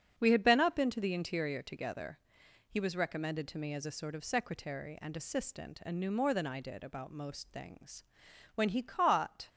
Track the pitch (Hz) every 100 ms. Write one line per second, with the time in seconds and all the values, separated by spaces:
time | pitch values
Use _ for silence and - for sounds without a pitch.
0 | _ _ 226 233 240 240 339 320 262 226
1 | 202 175 170 170 151 135 - - 127 -
2 | - 156 _ _ - - _ 208 190 175
3 | 170 160 156 156 147 156 147 147 147 -
4 | 151 151 - 247 - 165 156 139 147 151
5 | 156 151 - 277 - - - 156 - 175
6 | 190 214 285 214 151 131 131 101 135 135
7 | 139 151 143 - - 131 131 90 139 -
8 | _ _ - - - - 214 214 247 -
9 | 349 175 156 - -